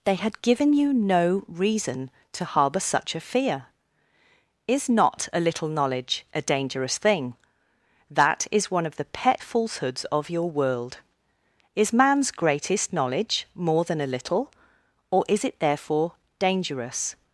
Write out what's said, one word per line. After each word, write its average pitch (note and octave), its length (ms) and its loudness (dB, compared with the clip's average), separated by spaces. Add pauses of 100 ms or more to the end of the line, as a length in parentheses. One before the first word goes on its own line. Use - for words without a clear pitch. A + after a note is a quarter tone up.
"They G3 120 2
had - 260 -4
given C#4+ 320 4
you C#4+ 200 4
no F#3+ 540 2
reason E3+ 600 -2 (240)
to - 120 -6
harbour D3 340 2
such - 340 -2
a E3 80 -8
fear!" A3 460 -2 (1000)
"Is C4+ 220 0
not G#3+ 420 2
a F3 80 -2
little E3 280 -2
knowledge C3+ 680 -2
a D#3 80 -2
dangerous C3+ 560 -2
thing?" D3 380 0 (760)
"That D3 400 2
is G#3 220 0
one E3+ 160 0
of D3+ 80 -8
the D3 100 -6
pet - 380 0
falsehoods G#3+ 640 -4
of D3+ 260 -2
your E3+ 180 -2
world! C3 500 -2 (760)
Is G#3 180 2
man's C4+ 360 4
greatest D#3+ 640 0
knowledge D3+ 600 -2
more E3+ 300 0
than E3+ 140 -2
a C3+ 140 -2
little? F3+ 400 -4 (560)
or F#3 180 2
is G3+ 160 2
it - 160 -6
therefore D3+ 540 0 (260)
dangerous? E3+ 760 -2 (200)